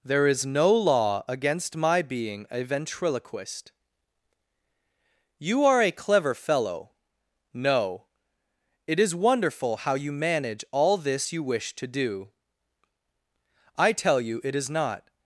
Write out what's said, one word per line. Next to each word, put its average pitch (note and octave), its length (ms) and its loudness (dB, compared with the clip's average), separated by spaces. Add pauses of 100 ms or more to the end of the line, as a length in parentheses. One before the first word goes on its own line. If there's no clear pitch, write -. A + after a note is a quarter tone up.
"There C#3+ 220 2
is C3+ 220 2
no D3+ 260 4
law B2 540 4
against C#3+ 500 -4
my E3 240 2
being A2+ 480 -6
a B2 140 -6
ventriloquist." C#3 1080 -6 (1700)
"You A3 260 0
are C4 160 6
a G#3 120 4
clever E3+ 420 2
fellow." A2+ 580 -2 (640)
"No." B2 540 0 (800)
"It D#3+ 120 0
is G3+ 140 4
wonderful F3 640 0
how C#3+ 160 -2
you C#3+ 180 -2
manage C#3+ 600 -2
all D#3+ 260 4
this C3+ 340 -2
you E3 120 -4
wish A#2+ 320 -4
to - 100 -8
do." A#2+ 460 -4 (1500)
"I G3 160 2
tell D3 260 2
you A2+ 240 -4
it C3+ 120 -4
is C#3 160 -4
not." D3 400 -4 (140)